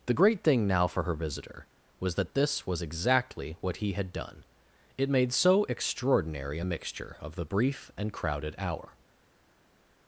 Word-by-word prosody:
The 120 - +4
great 205 +3 +5
thing 130 -9 +5
now 90 -2 +4
for 90 +1 -2
her 85 +2 -1
visitor 80 -2 -7 0.3
was 90 -2 -2
that - - -1
this 145 +1 +1
was 90 -2 -2
exactly 85 +1 0
what 90 -2 -2
he 105 -2 -2
had 95 -1 -4
done; - - -9 0.5
it 135 +1 +1
made 125 -2 +4
so 185 +10 +6
extraordinary 80 - 0
a 85 - -3
mixture 90 -3 -5
of 80 +2 -10
the 85 - -3
brief 115 - -1
and 105 +1 -3
crowded 75 -1 -3
hour. - - -5
95 Hz, 165 wpm, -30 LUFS, 80-130 Hz, 0.5 s, so